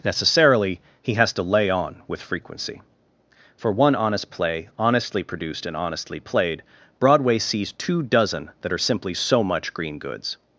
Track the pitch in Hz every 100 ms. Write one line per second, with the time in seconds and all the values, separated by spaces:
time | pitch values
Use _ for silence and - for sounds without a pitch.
0 | 104 - - 170 151 120 98 90 _ _
1 | - 110 110 - 90 104 101 92 73 -
2 | - 82 - 95 - - - - _ _
3 | _ _ _ _ _ _ 117 101 143 117
4 | 107 104 - - 85 82 101 - 113 120
5 | - 101 - 85 80 76 87 78 87 78
6 | - 78 - 117 87 78 _ _ - _
7 | 131 147 127 113 - 107 98 - - 175
8 | 131 120 104 80 73 _ 90 87 - 110
9 | 95 87 - 123 98 82 - - 80 73
10 | 69 58 - - _